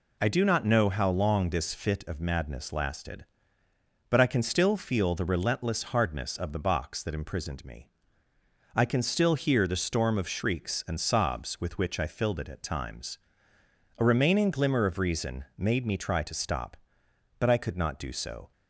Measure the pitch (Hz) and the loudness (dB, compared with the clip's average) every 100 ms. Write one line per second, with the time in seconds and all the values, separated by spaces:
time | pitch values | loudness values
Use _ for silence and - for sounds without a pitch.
0 | _ _ 107 170 202 170 107 113 104 98 | _ _ 0 4 4 4 4 4 4 2
1 | 98 92 104 104 87 85 - - - 98 | 2 2 2 2 2 0 -4 -4 -2 -2
2 | - 76 85 85 76 67 - 78 69 69 | -4 -6 -2 -2 -2 -6 -6 -4 -4 -6
3 | - 50 - _ _ _ _ _ _ _ | -14 -16 -18 _ _ _ _ _ _ _
4 | _ 120 123 123 113 - 185 208 - 120 | _ 4 4 2 0 2 2 0 -2 2
5 | 92 85 87 90 101 131 117 110 - 120 | 2 2 0 0 0 -2 -4 -4 -2 0
6 | 104 73 64 - 82 76 95 80 - - | 0 -2 -8 -6 -6 -2 0 0 -2 -8
7 | - 78 76 92 80 67 69 57 - _ | -6 -6 -4 -6 -6 -10 -14 -18 -20 _
8 | _ _ _ _ _ _ _ - 120 131 | _ _ _ _ _ _ _ 0 2 2
9 | 123 - 170 156 - 123 92 92 - 117 | 0 4 4 4 4 4 4 0 0 2
10 | 113 107 90 - - 85 - - - 82 | 2 2 -2 -4 -2 -4 -4 -8 -6 -4
11 | - 113 80 58 - - 87 - 90 - | 0 2 2 -2 -8 -6 -6 -2 -2 -2
12 | 85 - 110 85 71 71 - 78 58 55 | -6 -2 -2 -2 -6 -10 -6 -6 -6 -10
13 | - - _ _ _ _ _ _ _ - | -14 -14 _ _ _ _ _ _ _ 2
14 | 117 120 147 202 202 135 139 127 101 87 | 4 6 4 4 2 2 2 2 2 2
15 | 92 80 - 64 - - 98 123 120 95 | 0 0 -4 -8 -12 -2 0 0 0 -4
16 | - 85 85 78 - 73 57 - _ _ | 0 -2 -2 -8 -4 -4 -6 -14 _ _
17 | _ _ _ _ 123 120 - 87 80 69 | _ _ _ _ 2 2 0 -2 -2 -2
18 | 67 64 58 57 - _ | -8 -8 -10 -10 -16 _